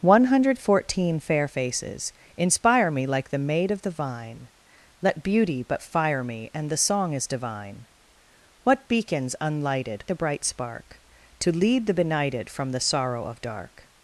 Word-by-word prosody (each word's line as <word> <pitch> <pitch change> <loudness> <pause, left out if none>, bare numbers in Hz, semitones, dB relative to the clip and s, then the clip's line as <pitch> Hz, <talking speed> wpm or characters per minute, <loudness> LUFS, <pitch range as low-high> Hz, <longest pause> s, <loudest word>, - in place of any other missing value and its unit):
One 200 +7 +9
hundred 265 0 +4
fourteen 185 -6 +1
Fair 145 0 +1
faces 130 -3 -4 0.2
inspire 225 +5 +5
me 135 -4 -2
Like 135 0 -2
the 140 - -2
Maid 155 +7 0
of 205 -1 -3
the 195 - -3
Vine; 125 -5 -9 0.5
Let 185 -3 +1
Beauty 195 - +1
but - - -4
fire 155 -5 0
me 115 -2 -9
And 155 0 -5
the 155 - -1
song 190 0 +3
is 135 -2 -2
divine. 115 -3 -8 0.8
What 270 +1 +3
beacons 165 - -1
unlighted 135 -8 -3
The 185 - -2
bright 160 -4 -3
spark, 120 -2 -5 0.4
To 175 - +3
lead 220 +7 +2
the 205 - +3
benighted 145 -9 0
From 135 -2 -6
the 130 0 -3
sorrow 125 -1 +1
of 115 0 -11
dark! 105 -7 -11
150 Hz, 160 wpm, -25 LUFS, 130-190 Hz, 0.8 s, One